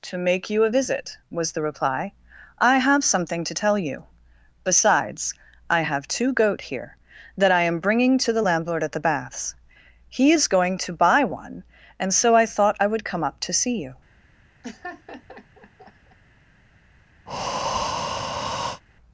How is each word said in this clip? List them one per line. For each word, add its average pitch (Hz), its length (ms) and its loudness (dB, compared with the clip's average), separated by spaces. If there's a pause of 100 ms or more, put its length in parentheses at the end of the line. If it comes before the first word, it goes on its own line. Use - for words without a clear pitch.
"To - 120 -8
make 180 320 -2
you 214 140 2
a 220 80 2
visit," 240 480 -2 (120)
was 165 220 -4
the 160 100 -4
reply. 151 520 -4 (440)
"I 254 200 4
have 277 260 4
something 170 400 -2
to - 100 -6
tell 208 240 0
you. 135 280 -6 (580)
Besides, 180 720 2 (360)
I 170 120 2
have 143 260 -4
two 254 240 -2
goat 214 300 2
here, - 340 -10 (400)
that 190 160 4
I 175 120 4
am 170 160 0
bringing 247 400 2
to 240 120 0
the 220 100 0
landlord 165 440 0
at 151 80 -4
the 160 80 -6
Baths. 143 560 -4 (520)
He 285 260 4
is 320 180 2
going 185 300 0
to - 120 -8
buy 185 320 4
one, 180 400 -8 (340)
and 190 160 -2
so 233 220 4
I 226 100 6
thought 208 360 2
I 202 60 2
would 214 180 -4
come 170 180 -4
up 139 160 -6
to - 140 -6
see 247 280 -2
you." 131 140 -10 (4000)